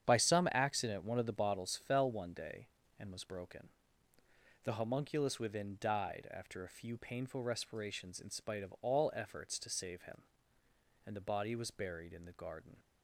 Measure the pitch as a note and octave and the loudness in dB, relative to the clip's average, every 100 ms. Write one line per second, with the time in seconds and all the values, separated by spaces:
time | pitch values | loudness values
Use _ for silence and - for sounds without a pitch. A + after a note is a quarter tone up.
0 | - A#2+ - E3+ F3+ B2 C#3 - B2 G2 | 8 8 10 8 6 4 4 2 0 -2
1 | F#2+ A#2+ A2+ G#2 G#2 G2 F#2 - - C3+ | 0 2 2 2 2 2 -2 -6 2 4
2 | C3+ A2 F2 E2 D#2+ - A#2+ _ _ - | 4 2 -6 -6 -8 -10 -14 _ _ -12
3 | G#2 F#2 - F#2 F2 - F2 _ _ _ | -10 -10 -8 -8 -8 -12 -16 _ _ _
4 | _ _ _ - - _ - A2 A2+ C3 | _ _ _ -20 -20 _ -4 -2 0 0
5 | C#3+ D3+ C#3 - A2 G#2 G2+ G2 A2 G#2+ | 0 0 0 0 -2 -2 -6 -2 2 2
6 | F#2 E2 G2 F#2+ - F#2+ F#2 - A2+ A#2+ | 0 -6 -10 -12 -10 -10 -10 -10 -8 -8
7 | - B2 C3 C3+ A#2+ A2+ - A2+ G#2 - | -6 -6 -4 -4 -2 -2 -2 -4 -4 -6
8 | F#2 F#2 G#2 - - G#2+ F#2+ - B2 C3+ | -8 -10 -10 -8 -6 -4 -6 -4 2 4
9 | D#3 - G#2 F#2+ - - - - F#2 F2+ | 4 0 -6 -10 -6 -6 -4 -6 -4 -8
10 | - - _ _ _ _ _ _ _ _ | -12 -16 _ _ _ _ _ _ _ _
11 | - G#2 G2+ G#2 G#2+ A#2 A#2 - F#2+ E2 | -10 -6 -2 0 0 -2 -4 -4 -4 -4
12 | E2+ F2 F2 - F2 D#2+ E2 - _ _ | -10 -12 -14 -10 -10 -10 -14 -20 _ _